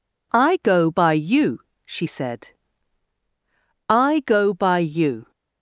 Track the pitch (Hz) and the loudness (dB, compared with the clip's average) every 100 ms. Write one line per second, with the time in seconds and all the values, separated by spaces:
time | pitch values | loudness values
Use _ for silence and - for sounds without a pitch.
0 | _ _ _ 233 285 370 214 180 165 175 | _ _ _ 0 2 0 2 2 2 2
1 | 170 156 156 269 226 110 _ _ - - | 2 0 0 0 0 -4 _ _ -16 -8
2 | 170 - 127 117 - _ _ _ _ _ | -8 -6 -8 -8 -16 _ _ _ _ _
3 | _ _ _ _ _ _ _ _ - 220 | _ _ _ _ _ _ _ _ -2 0
4 | 277 311 269 208 202 180 190 180 165 156 | 2 0 0 0 2 0 0 0 -2 -2
5 | 151 113 - _ _ _ | -2 -2 -14 _ _ _